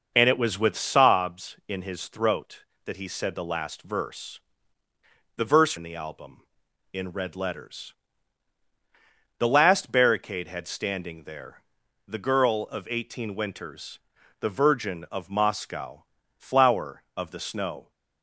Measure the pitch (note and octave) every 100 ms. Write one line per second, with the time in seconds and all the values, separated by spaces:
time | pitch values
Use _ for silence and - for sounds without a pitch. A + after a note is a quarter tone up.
0 | _ - A#2+ B2+ A#2 F#2 G#2+ - - C#3
1 | B2+ F#2+ F2+ F2 - - - F#2+ F#2 F2+
2 | - G#2+ A2+ F2+ - - _ _ - F#2
3 | F#2+ - G2+ F2+ E2+ E2 D#2 - F2+ G#2
4 | D2 - - - _ _ _ _ _ _
5 | _ _ _ - A2 D3+ D#3 - E2+ E2
6 | D#2 D#2 C#2 C2 _ _ _ _ _ F#2+
7 | F#2 F#2 F#2 F#2 F#2 D#2 A#1 - - _
8 | _ _ _ _ _ _ _ _ _ _
9 | _ _ _ _ A#2+ C#3 E3 G3 - B2+
10 | B2 G#2+ - F#2+ E2+ F2+ D#2 - G2+ F#2+
11 | E2+ D#2+ D#2 D2+ B1+ - _ _ _ _
12 | - G#2 B2 C3+ B2+ A2 G#2 A2+ F#2+ A#2+
13 | A2+ - A2 G2 G#2 F#2 E2 - - -
14 | _ _ _ _ A2 F#2+ D3 C3+ G#2+ E2+
15 | E2 G2+ E2+ G2+ G#2+ G#2 - D#2+ C2+ C#2
16 | _ _ _ _ - C3+ C3 G2+ D2+ -
17 | _ - F2+ F2 - G#2+ F#2+ D2 - _
18 | _ _